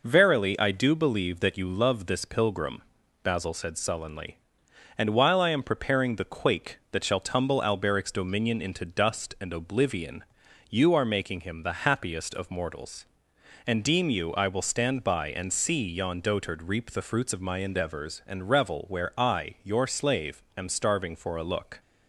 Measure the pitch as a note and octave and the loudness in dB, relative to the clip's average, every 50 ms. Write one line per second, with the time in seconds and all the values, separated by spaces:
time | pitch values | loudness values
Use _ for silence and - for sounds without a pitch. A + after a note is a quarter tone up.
0 | - A#2 B2 F3 G3+ G3 D#3 A2+ G2 F#2+ G2 - G#2+ G#2 F#2+ G2 B2+ C3+ D#3+ D#3+ | -2 6 8 8 8 8 6 4 4 2 2 4 2 2 4 4 4 4 4 4
1 | D#3+ C#3+ A2 G#2 F2+ F2+ F2+ - - G2 - G2 F#2+ F#2 F#2 G2 A#2 C3 B2+ G#2+ | 2 2 2 2 0 -2 -2 0 0 0 0 0 -4 -2 0 2 2 2 2 0
2 | F#2 E2+ F#2+ - - _ - A#2+ A2+ A2 F#2+ F2 D#2 C#2 B1+ - - _ _ _ | -2 -4 -4 -4 -4 _ 0 0 0 0 0 -2 -4 -6 -6 -10 -16 _ _ _
3 | _ _ _ _ _ F#2+ F2+ E2+ - E2 D#2+ - - E2+ D#2 - - - F2 E2 | _ _ _ _ _ 0 0 0 -2 -4 -6 -4 -6 -6 -6 -4 -4 -4 -4 -4
4 | D#2+ D#2 D2+ D#2 D#2 - - _ _ _ _ _ _ _ _ - - - - - | -6 -10 -10 -10 -12 -14 -16 _ _ _ _ _ _ _ _ -20 -20 -14 -4 0
5 | A2 G#2+ G#2+ A#2 C3+ D#3 F#3 F#3+ F3+ E3+ D#3+ C#3 B2 - A2 - - - C#3 C3 | 0 4 6 6 6 6 6 4 2 2 0 -2 -2 -2 -4 -2 0 0 2 2
6 | B2+ B2 A2+ G2 F#2+ - - - - D3 G2+ E2 - - - _ _ _ - G2 | 2 0 0 -2 -4 -6 -6 0 2 2 2 2 -2 -12 -18 _ _ _ -4 -4
7 | - - G2+ F#2+ - - - B2+ C3 C3+ C#3 C3 - G#2 G2+ F#2+ G2+ G2+ G2+ G2 | 0 2 0 0 0 0 2 2 2 2 0 2 2 0 0 2 2 0 0 0
8 | - - - G#2 F#2 F#2 F#2+ G#2 A2+ A#2 A#2 A2 D#2+ F#2+ F2 - - F2 - - | -2 -2 -4 -4 -2 0 0 0 0 0 0 -2 -4 -6 -6 -6 -8 -4 2 2
9 | G2+ A2+ - - - - - - G2 F2+ E2+ E2 E2 - G2 A#2 C#3+ C3+ - F2+ | 2 2 2 -2 -12 -12 -10 -10 -8 -8 -6 -8 -8 -4 0 2 2 2 0 -6
10 | E2 - B1 A2+ - _ _ _ _ - - - _ _ - A2+ C#3+ F3 F3 D3+ | -8 -8 -12 -14 -16 _ _ _ _ -20 -20 -20 _ _ 2 4 6 6 6 4
11 | B2+ A2+ G#2+ G2 F#2+ - G2 F2 E2+ F#2+ E2 D#2+ D#2+ F2 E2 - - C#3+ C#3 - | 4 2 0 0 0 -2 -8 -8 -6 -8 -10 -4 -4 -4 -4 2 2 2 2 2
12 | - F2+ E2 D#2+ - - - - F2 - F#2 F2+ F2 D#2+ - - - - - - | -2 -6 -6 -6 -6 -6 -8 -8 -8 -6 -6 -4 -4 -6 -6 -10 -14 -14 -14 -18
13 | - _ _ _ _ _ _ _ _ - - - - - A2+ A2 G#2 C#3 D#3 F3+ | -20 _ _ _ _ _ _ _ _ -20 -20 -10 -2 -2 -2 0 2 2 2 2
14 | F#3 D#3 A#2+ F#2 E2 E2 - G2+ G2 G2 F#2 F#2+ - - - - A#2+ B2+ C3+ B2+ | 2 2 0 0 -2 -2 0 0 0 0 0 -2 -4 -2 -2 0 0 0 -2 -2
15 | - - F2+ E2 D#2 D2+ - F2 F2+ F#2 - - - - E3+ D3+ A2 F2+ E2 F2+ | 0 0 0 0 -2 -4 -6 -6 -6 -4 -2 -2 -2 -2 -2 -2 -2 -4 -2 -2
16 | F#2+ F#2 F2 F2 - G#2+ G#2 G2 - - E2 D#2 E2 F2 G2+ A#2 - - - F#2+ | -2 -2 -4 -2 0 0 0 0 -2 -4 -8 -8 -4 -4 -4 -4 -4 -4 -6 -6
17 | - - - A2+ B2+ - - F#2 F#2 F#2 F2+ F#2 G2 G2 F#2 F2+ E2 D2+ D#2+ D2 | -4 -2 -2 -2 -2 -2 -6 -6 -4 -4 -4 -4 -4 -2 -2 -2 -2 -2 -4 -8
18 | D2 D#2+ - - _ - G2 F#2 F2+ G2 B2 C#3+ B2 F#2+ E2 C#2+ - - F#2+ F2 | -8 -10 -10 -12 _ -10 -10 -8 0 2 2 2 2 0 -4 -8 -6 -6 -4 -2
19 | F2 - - - B2 B2 G#2 E2+ D2+ - - _ _ G2 G#2 A#2+ C3 - - - | -2 -2 -2 0 0 0 0 -2 -4 -8 -14 _ _ -2 0 0 0 -2 -4 -2
20 | - C#3+ C3 F2+ D#2 C#2 - - _ _ _ - F#2 F2+ - - - G#2+ G#2 G2 | 0 0 0 0 -2 -6 -10 -12 _ _ _ -10 -6 -6 -4 0 2 2 2 0
21 | F#2 E2+ E2 - - F2 E2+ E2 D#2+ F2 - - - _ - - _ _ _ _ | -2 -6 -10 -8 -8 -6 -6 -4 -4 -4 -4 -4 -6 _ -20 -20 _ _ _ _
22 | _ | _